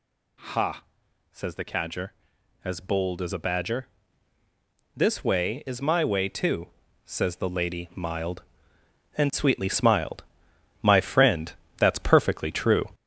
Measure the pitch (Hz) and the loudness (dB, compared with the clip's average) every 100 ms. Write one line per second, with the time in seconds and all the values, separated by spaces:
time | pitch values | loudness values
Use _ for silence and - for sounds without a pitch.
0 | _ _ _ _ - 117 98 - _ _ | _ _ _ _ -6 -2 -2 -4 _ _
1 | _ _ _ - 92 85 90 92 82 90 | _ _ _ -8 -8 -6 -6 -4 -4 -6
2 | 95 _ _ _ _ _ 95 85 92 98 | -8 _ _ _ _ _ -8 -8 -2 0
3 | 92 87 87 90 90 90 87 123 - _ | 0 -4 -6 -4 -4 -4 -4 -6 -8 _
4 | _ _ _ _ _ _ _ _ _ - | _ _ _ _ _ _ _ _ _ 0
5 | 190 - 120 92 90 120 - 123 143 170 | 0 2 0 2 0 -4 -8 -4 0 2
6 | 151 98 98 - 175 95 85 _ _ _ | 2 0 -2 -2 -2 -2 -6 _ _ _
7 | - - 92 85 92 90 87 85 85 - | -16 -2 -2 0 -4 -2 -2 -4 -8 -6
8 | 85 82 85 90 _ _ _ _ _ _ | -6 -4 -6 -8 _ _ _ _ _ _
9 | _ - 143 - 143 - 95 - 117 98 | _ -2 -2 0 0 0 -2 2 4 4
10 | 76 - - _ _ _ _ _ 104 101 | -2 -10 -16 _ _ _ _ _ 4 4
11 | - - 135 82 78 - _ - 101 - | 4 4 4 4 -6 -12 _ 2 2 2
12 | - 156 - - 82 - 113 101 - - | 4 4 4 -4 -6 -2 2 2 0 -10